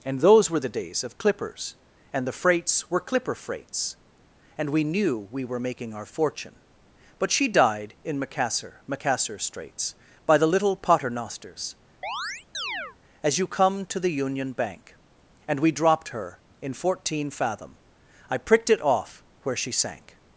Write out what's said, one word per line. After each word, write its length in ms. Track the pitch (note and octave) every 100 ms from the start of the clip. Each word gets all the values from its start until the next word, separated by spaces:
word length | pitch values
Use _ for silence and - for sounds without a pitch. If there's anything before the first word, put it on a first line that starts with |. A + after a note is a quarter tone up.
And 180 | C3+ C3+
those 280 | D#3+ A3 G3
were 100 | D#3+
the 100 | B2
days 340 | A2+ E2+ F#2
of 140 | B2 -
clippers, 580 | G#3 G3 G2+ - - - _ _ _
and 160 | C#3 B2+
the 40 |
freights 580 | - F3+ F3 E3+ - -
were 120 | F3
clipper 340 | - C4 B3+
freights, 640 | A#2 - E2+ - - - - _ _ _ _ - -
And 120 | D3
we 140 | D#3
knew 440 | D3+ F3+ G3 A2+ G2
we 140 | C3
were 140 | A#2+ B2
making 340 | B2+ B2 A2+
our 120 | G#2+
fortune, 560 | G#2 - D3+ - - - _ _ _ _ - _
but 120 | F#3+
she 160 | - C#4
died 480 | F3+ B2 G#2+ G#2+ -
in 160 | D3+ C#3
Macassar 640 | C3+ - A#2+ - F#2 - -
Macassar 520 | C3+ D3 B2+ - G2+
Straits 560 | - G2+ D#2 - - - - -
By 120 | - D3+
the 100 | D#3+
Little 280 | F#3 G3+
Paternosters, 1000 | F#3+ - D#3+ C3+ A#2+ A2+ - G2 E2+ - - _ _ - A#5 C6+ - - - C6+ G5+ - - _ _
as 160 | D3+ C#3+
you 80 | F#3
come 380 | - F#3+ G3 F#3
to 140 | G3
the 120 | F3+
Union 400 | C#3+ C3+ C3+ C3+
Bank 440 | B2 A2+ F2 - - _ _ _ _ -
And 120 | C#3+
we 120 | D#3+
dropped 380 | C3+ D#3+ D#3 -
her 320 | A#2+ F2+ - _ _
in 120 | C#3
fourteen 560 | B2 F3+ F#3 - D#3 D3
fathom; 500 | - B2 G#2 C#2 C#2 _ _ _ - -
I 80 | B2+
pricked 320 | - A3 A3+
it 120 | A3
off 420 | D3 A2+ - - - _
where 120 | C3+ A#2+
she 160 | -
sank. 480 | - A2 D2+ - - _